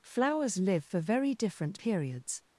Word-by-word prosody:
Flowers 265 -3 +1
live 185 -4 +2
for 180 +5 -2
very 255 +10 +2
different 190 -6 -3
periods. 145 - -3
200 Hz, 140 wpm, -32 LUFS, 165-250 Hz, -, live